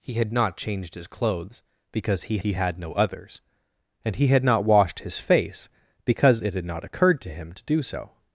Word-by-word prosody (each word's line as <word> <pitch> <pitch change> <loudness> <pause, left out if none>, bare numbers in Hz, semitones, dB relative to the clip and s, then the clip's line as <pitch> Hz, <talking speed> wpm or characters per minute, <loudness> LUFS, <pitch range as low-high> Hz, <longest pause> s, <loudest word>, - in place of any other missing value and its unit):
He 125 - -9
had 115 -1 -1
not 115 -7 +1
changed 95 -5 -6
his 85 -1 -12
clothes, 105 -1 -4 0.3
because 105 -5 -2
he 110 -2 -3
he 100 +1 -2
had 90 -1 -2
no 85 -2 -9
others; - - -2 0.6
and 110 -4 -3
he 140 -1 +3
had 135 -1 +5
not 115 -5 +4
washed 105 -4 +4
his - - -6
face, - - +1 0.4
because 120 -1 +5
it 105 -2 -3
had 95 -2 -4
not 85 -1 -7
occurred 180 -5 +3
to - - -9
him 80 +1 -11
to 90 - -18
do 155 +1 +1
so. 130 - -8
105 Hz, 210 wpm, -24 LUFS, 90-120 Hz, 0.6 s, had